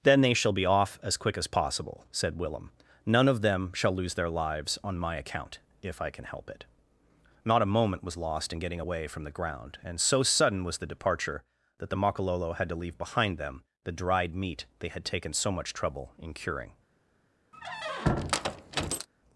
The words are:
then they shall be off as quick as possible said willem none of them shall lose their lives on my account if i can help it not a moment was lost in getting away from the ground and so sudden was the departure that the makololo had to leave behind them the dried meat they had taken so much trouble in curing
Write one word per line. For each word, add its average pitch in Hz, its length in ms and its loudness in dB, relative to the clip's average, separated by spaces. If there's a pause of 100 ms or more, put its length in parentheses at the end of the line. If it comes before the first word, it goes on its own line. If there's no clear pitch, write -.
then 139 180 8
they 127 120 6
shall 110 200 4
be 95 120 2
off 98 380 4
as 101 140 -2
quick - 200 0
as 85 80 -2
possible 76 640 -2
said 80 280 -2
willem 76 320 -6 (340)
none 120 220 6
of 123 140 4
them 95 340 2
shall 101 180 4
lose 90 220 -2
their 85 140 0
lives 78 540 -2
on 98 140 -4
my 85 180 -2
account - 440 -8 (240)
if - 180 -6
i 78 80 -2
can - 160 -12
help - 240 -10
it - 160 -14 (800)
not 113 160 6
a 101 140 4
moment 107 280 4
was 90 140 -6
lost 80 360 -2
in 82 80 -4
getting 85 220 -4
away 82 280 -4
from 76 180 -8
the 73 120 -10
ground 69 460 -6
and 87 160 -8
so 135 240 4
sudden 107 420 4
was 85 140 -4
the 76 140 -8
departure 82 500 0 (360)
that 95 100 -10
the 95 80 0
makololo 92 560 0
had 85 160 -2
to 85 60 -4
leave 85 240 -8
behind 95 400 0
them 69 240 -8 (220)
the 90 80 -6
dried 90 420 0
meat 92 320 -4 (140)
they 87 80 -6
had 90 160 -10
taken 85 280 -4
so - 180 -2
much 85 220 -4
trouble 69 460 -6
in 80 160 -12
curing 65 400 -8 (2500)